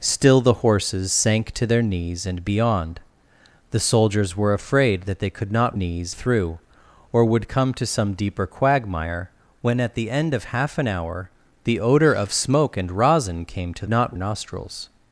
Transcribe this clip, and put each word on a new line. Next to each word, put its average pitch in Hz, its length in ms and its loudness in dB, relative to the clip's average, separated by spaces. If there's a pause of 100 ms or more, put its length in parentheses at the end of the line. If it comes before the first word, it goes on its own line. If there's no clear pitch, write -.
Still 131 380 6
the 120 200 4
horses 95 520 0
sank 110 380 2
to - 160 -2
their 117 160 2
knees, 87 420 -2
and 90 180 -4
beyond. 101 580 0 (680)
The 113 100 0
soldiers 104 560 2
were 104 160 2
afraid 101 520 0
that 98 160 -6
they 101 100 -2
could 101 220 -8
not 113 280 0
knees 87 420 -4
through, 98 480 -2 (560)
or 117 100 4
would 113 240 2
come 131 280 0
to 123 100 -4
some 101 300 -2
deeper 101 320 -4
quagmire; 90 800 -2 (320)
when, 120 180 0
at 120 140 -2
the 113 160 -4
end 147 240 -2
of 113 120 -4
half 131 340 -4
an 139 80 0
hour, 90 420 -6 (360)
the 117 140 2
odor 139 340 4
of 101 200 -2
smoke 139 440 0
and 92 140 -4
rosin 101 540 0
came 87 300 -8
to - 140 -10
not 117 280 0
nostrils. 98 720 -8 (220)